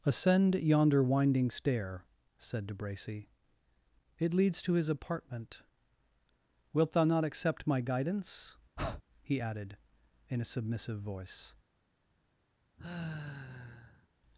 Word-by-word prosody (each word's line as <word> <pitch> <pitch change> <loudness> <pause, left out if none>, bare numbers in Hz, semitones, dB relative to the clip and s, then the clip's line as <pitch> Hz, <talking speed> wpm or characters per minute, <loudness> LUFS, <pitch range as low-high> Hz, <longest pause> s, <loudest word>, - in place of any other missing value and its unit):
"Ascend 185 +6 +5
yonder 150 -4 +6
winding 130 -1 +4
stair," 100 -9 -2 0.3
said 115 -4 -5
De 105 - -8
Bracy; 105 +1 -8 0.9
"it 170 +1 0
leads 190 -1 +3
to 180 - +1
his 170 -2 +2
apartment, 140 -6 -6 1.1
Wilt 160 0 +3
thou 165 - +6
not 160 0 +4
accept 155 +1 -2
my 135 -4 +2
guidance?" 135 +11 -3 0.6
he 135 - -2
added, 105 -4 -7 0.5
in 120 - -2
a 115 - -3
submissive 115 -2 -3
voice. 95 -2 -8
135 Hz, 100 wpm, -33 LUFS, 110-160 Hz, 1.1 s, yonder